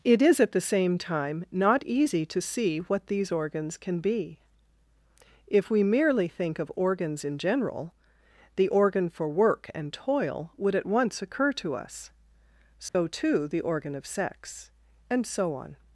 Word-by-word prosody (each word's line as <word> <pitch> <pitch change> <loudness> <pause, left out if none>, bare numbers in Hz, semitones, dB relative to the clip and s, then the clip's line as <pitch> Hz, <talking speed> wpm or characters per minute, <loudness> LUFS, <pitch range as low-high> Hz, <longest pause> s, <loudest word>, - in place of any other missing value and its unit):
It 240 +2 +6
is 320 -2 +7
at 230 -4 +5
the 185 - +1
same 185 -2 +2
time 155 -1 -4
not 215 - +4
easy 255 - +1
to 185 +3 -3
see 190 -3 -1
what 195 +3 -2
these 200 -2 -2
organs 155 -1 -3
can 180 -3 -4
be. 195 -4 -2 1.1
If 205 -2 +2
we 215 -2 +4
merely 235 - +4
think 170 -1 -5
of 165 -4 -5
organs 180 -6 -1
in 145 0 -4
general, 180 - -2 0.6
the 190 0 +4
organ 200 -3 +3
for 165 -2 -4
work 210 +9 +2
and 150 -2 -8
toil 265 - -2
would 200 0 0
at 190 - 0
once 225 0 +1
occur 270 +9 0
to 165 - -4
us, - - -11 0.7
so, 180 -2 0
too, 165 - 0
the 165 +2 -2
organ 155 -3 -3
of 140 - -10
sex, - - -7 0.4
and 245 -2 0
so 180 -6 -1
on. 75 - -12
185 Hz, 165 wpm, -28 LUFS, 160-215 Hz, 1.1 s, is